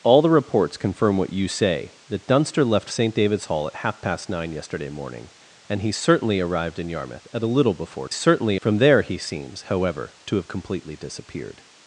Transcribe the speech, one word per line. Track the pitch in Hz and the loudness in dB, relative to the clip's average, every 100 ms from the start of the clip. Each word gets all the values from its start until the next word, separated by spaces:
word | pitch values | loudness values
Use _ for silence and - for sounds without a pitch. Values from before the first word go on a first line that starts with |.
All | 117 135 | 8 8
the | 160 | 8
reports | 160 123 113 80 - | 4 4 2 2 0
confirm | 104 92 107 98 | -4 0 2 2
what | 87 | -2
you | 92 92 | -2 -4
say | - 101 76 - - - | 0 0 0 -6 -18 -10
that | 98 | -10
Dunster | - 131 151 - | 0 2 2 0
left | 127 104 - | 2 2 0
Saint | - 113 | -2 0
David's | 113 104 104 | 2 0 0
Hall | - 80 76 | -2 -4 -4
at | |
half | - 113 - | -4 -6 -4
past | 104 85 - | -4 -4 -4
nine | 87 82 | -6 -4
yesterday | 78 - 87 71 | -8 -8 -8 -8
morning, | 73 67 60 57 - - - - | -10 -10 -12 -16 -20 -20 -20 -6
and | 104 | -4
he | 107 | -2
certainly | 101 - 170 113 98 | -2 2 4 4 0
arrived | 87 87 85 80 | 0 -2 -4 -6
in | 85 | -8
Yarmouth | 80 65 60 - | -8 -10 -14 -10
at | 117 | -4
a | 113 | 0
little | 127 123 | 2 2
before | 85 82 - 67 | 0 -6 -8 -8
certainly. | - 165 170 110 98 | 0 2 2 2 0
From | 113 104 | 0 4
there | 139 127 | 6 6
he | 92 90 | 2 -6
seems, | - 78 67 98 | -6 -10 -10 -16
however, | - 95 92 71 57 - - | -4 -2 -2 -4 -12 -16 -4
to | 104 | -4
have | - | -4
completely | 101 - 92 - | -10 -6 -8 -8
disappeared. | 76 69 - - - 53 50 - _ | -14 -12 -14 -12 -12 -12 -16 -20 _